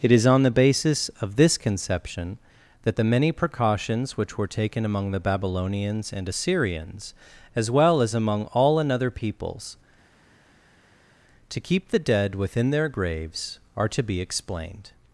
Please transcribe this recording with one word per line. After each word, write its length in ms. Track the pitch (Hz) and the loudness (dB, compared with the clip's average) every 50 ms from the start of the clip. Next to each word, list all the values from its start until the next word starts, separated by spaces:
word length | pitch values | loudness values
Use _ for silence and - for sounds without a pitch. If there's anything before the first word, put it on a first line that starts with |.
It 100 | - 113 | 6 6
is 140 | 123 117 110 | 6 6 8
on 160 | 127 127 135 | 6 6 6
the 100 | 135 127 | 6 4
basis 580 | 113 131 127 139 135 - - 156 147 - - - - - | 6 6 4 6 4 2 0 0 0 0 -4 -8 -6 -8
of 140 | 113 98 101 | -8 -4 4
this 220 | 120 156 170 - | 4 4 4 4
conception 800 | - - 110 101 92 - - 95 87 - - - - 85 87 101 - _ _ _ _ _ _ _ _ - | 0 -2 -2 -2 -2 -2 -4 -4 -4 -4 -8 -10 -8 -8 -8 -10 -12 _ _ _ _ _ _ _ _ -4
that 140 | 117 104 | -2 0
the 80 | - 110 | 0 2
many 300 | 110 120 123 147 160 160 | 2 4 4 2 0 0
precautions 840 | - 180 165 - - 120 107 104 98 - - 113 117 131 131 - | -2 -4 -4 -2 0 0 2 2 0 -2 -4 -4 -4 -4 -4 -4
which 220 | - 104 - - | -6 -6 -4 -4
were 100 | - 104 | -6 -6
taken 380 | 95 - 113 110 107 - 120 113 | -4 -2 -4 -4 -2 -2 -4 -2
among 260 | 107 104 101 98 98 | -2 -2 -2 -2 -2
the 80 | 98 95 | -4 -2
Babylonians 920 | 90 101 95 95 101 95 92 92 92 95 101 101 101 101 107 110 104 - - | -2 -2 -2 0 -2 -2 -2 -2 -2 -2 -4 -4 -4 -4 -4 -6 -6 -8 -8
and 160 | 98 92 90 | -8 -8 -6
Assyrians, 880 | 95 - - 170 185 180 131 95 87 78 80 92 - 101 - - - _ - - - - - - _ | -6 -4 -2 -2 0 0 0 -2 -2 -6 -8 -12 -14 -16 -16 -18 -20 _ -20 -20 -20 -20 -20 -6 _
as 140 | 120 110 110 | -4 -2 2
well 300 | 120 143 156 170 170 147 | 4 4 4 4 4 4
as 140 | 120 110 113 | 2 2 2
among 300 | 117 110 107 104 104 107 - - | 0 0 0 0 -2 -4 -2 0
all 240 | 120 131 147 156 | 2 4 4 4
another 320 | 160 151 143 127 120 127 123 | 2 2 0 0 0 -2 -4
peoples, 680 | - - 117 107 101 _ - 85 85 101 - - - _ _ _ _ _ _ _ _ _ _ _ _ _ _ _ _ _ _ _ _ _ _ _ _ _ _ _ _ _ _ _ _ _ _ _ | -4 -4 -6 -6 -6 _ -8 -8 -8 -10 -14 -16 -18 _ _ _ _ _ _ _ _ _ _ _ _ _ _ _ _ _ _ _ _ _ _ _ _ _ _ _ _ _ _ _ _ _ _ _
to 120 | - - | -10 -10
keep 280 | - - 175 190 - - | -2 0 0 0 0 0
the 100 | - 214 | -2 0
dead 360 | 156 - 113 101 101 101 101 | 2 4 2 2 2 0 -2
within 340 | 98 98 95 - 120 117 135 | -4 -4 -2 0 0 0 2
their 200 | 147 151 156 151 | 0 0 -2 -2
graves 680 | 123 107 92 87 80 80 80 80 - - - - - - _ _ _ | -2 -2 -2 -2 -2 -4 -6 -8 -10 -12 -12 -12 -14 -18 _ _ _
are 140 | 104 107 110 | -4 -2 -2
to 140 | - - | -2 -4
be 180 | 120 107 98 90 | -2 -2 -2 -4
explained." 680 | 90 - - - - - 95 85 78 85 87 95 98 - _ _ _ _ | -4 -6 -8 -10 -8 -6 -8 -8 -8 -10 -12 -16 -20 -20 _ _ _ _